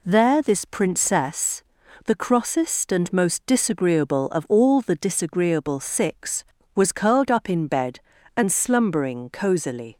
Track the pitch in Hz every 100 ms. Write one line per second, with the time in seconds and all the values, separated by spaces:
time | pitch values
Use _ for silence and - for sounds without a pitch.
0 | 180 214 233 294 277 202 - - 190 165
1 | - 180 165 - - - _ _ _ -
2 | - - - 247 - 330 220 - - 185
3 | 175 185 175 - - 262 - 202 180 160
4 | 143 139 135 160 151 208 262 269 233 170
5 | 196 - 165 175 175 160 147 139 - -
6 | 185 - - - - _ _ - 190 -
7 | 208 254 269 233 - 180 151 139 127 123
8 | _ _ _ - 196 - - 247 220 160
9 | 135 123 123 - 196 180 147 120 117